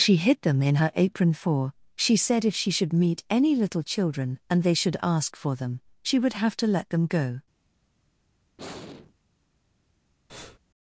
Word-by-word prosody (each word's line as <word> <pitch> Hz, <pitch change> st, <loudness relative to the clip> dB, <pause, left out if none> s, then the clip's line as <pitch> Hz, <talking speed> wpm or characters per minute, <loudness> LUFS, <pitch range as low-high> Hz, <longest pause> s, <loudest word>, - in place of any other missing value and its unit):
She 205 Hz, -, +7 dB
hid 225 Hz, -, +2 dB
them 140 Hz, -6 st, +1 dB
in 140 Hz, +1 st, +2 dB
her 160 Hz, +1 st, +2 dB
apron 180 Hz, -2 st, +2 dB
for 145 Hz, -5 st, -2 dB, 0.2 s
she 235 Hz, -, +4 dB
said 225 Hz, +4 st, +2 dB
if 215 Hz, -, +1 dB
she 195 Hz, -, -1 dB
should 175 Hz, -1 st, 0 dB
meet 170 Hz, 0 st, +1 dB
any 275 Hz, +7 st, +3 dB
little 180 Hz, -7 st, -1 dB
children 140 Hz, -7 st, -3 dB
and 175 Hz, -1 st, +2 dB
they 175 Hz, -2 st, +3 dB
should 170 Hz, +2 st, +1 dB
ask 160 Hz, -4 st, -1 dB
for 140 Hz, -3 st, -5 dB
them 125 Hz, -1 st, -7 dB, 0.2 s
she 265 Hz, -3 st, +2 dB
would 255 Hz, -3 st, 0 dB
have 220 Hz, +1 st, -1 dB
to 225 Hz, -, 0 dB
let 185 Hz, -6 st, -1 dB
them 165 Hz, -1 st, +1 dB
go. 135 Hz, -8 st, -3 dB
170 Hz, 160 wpm, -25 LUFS, 150-205 Hz, 0.2 s, She